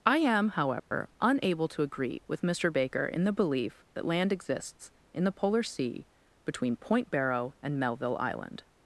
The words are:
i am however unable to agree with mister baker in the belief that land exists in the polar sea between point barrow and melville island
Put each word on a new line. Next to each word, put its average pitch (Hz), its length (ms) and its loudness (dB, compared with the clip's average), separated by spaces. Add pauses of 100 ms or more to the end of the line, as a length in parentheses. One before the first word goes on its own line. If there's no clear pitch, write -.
i 262 120 6
am 226 320 4
however - 600 -2 (120)
unable 185 460 2
to 156 160 -2
agree 131 440 -4
with 151 140 -4
mister 175 300 0
baker 135 340 0
in - 180 -2
the 202 80 2
belief 139 520 0 (100)
that - 100 -6
land 180 300 0
exists - 580 -6 (220)
in 180 120 0
the 190 60 2
polar 202 300 0
sea - 460 -4 (360)
between 120 320 -2
point - 360 0
barrow 131 500 0
and 147 180 -2
melville 123 380 0
island 58 460 -6 (220)